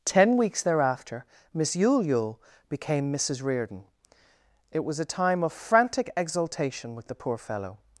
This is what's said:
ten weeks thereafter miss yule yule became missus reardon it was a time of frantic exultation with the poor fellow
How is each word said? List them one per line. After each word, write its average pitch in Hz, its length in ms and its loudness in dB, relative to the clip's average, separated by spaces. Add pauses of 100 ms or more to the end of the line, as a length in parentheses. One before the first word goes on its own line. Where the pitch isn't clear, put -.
ten 208 300 6
weeks 233 280 0
thereafter 131 600 0 (280)
miss 160 220 -2
yule 220 300 4
yule 113 360 0 (280)
became 139 420 -2
missus 139 300 -4
reardon 120 440 -4 (840)
it 160 120 -4
was 147 160 -4
a 160 60 -4
time 180 380 0
of 160 100 -2
frantic 240 640 2
exultation 160 800 -4
with 113 120 -14
the 120 80 -8
poor 120 220 -4
fellow 101 400 -8 (240)